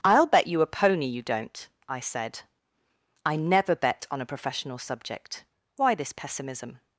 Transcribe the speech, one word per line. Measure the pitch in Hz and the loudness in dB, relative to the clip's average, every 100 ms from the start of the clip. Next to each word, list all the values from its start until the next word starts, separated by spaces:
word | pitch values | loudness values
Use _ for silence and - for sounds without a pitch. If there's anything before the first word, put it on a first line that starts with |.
"I'll | 190 226 | 6 6
bet | 320 180 - | 8 4 4
you | 165 | 2
a | 156 | 2
pony | - 196 185 | 4 4 4
you | 131 120 | 0 -4
don't," | 120 113 - - - _ - | -2 -4 -4 -14 -20 _ -10
I | 131 | -8
said. | - 123 113 - - _ _ _ _ _ _ _ | -6 -6 -8 -10 -20 _ _ _ _ _ _ _
"I | 156 | -2
never | 156 160 190 190 | -2 2 2 2
bet | 170 127 - - | 0 0 -2 -8
on | 139 | -8
a | 127 | -6
professional | 139 135 - 143 123 | -6 -6 -6 -10 -12
subject. | - 123 - 110 - - _ _ _ - | -8 -10 -8 -12 -12 -18 _ _ _ 0
Why | 262 | 0
this | 190 139 | 0 -6
pessimism?" | - 139 - 135 127 120 127 _ | -10 -10 -8 -10 -10 -14 -16 _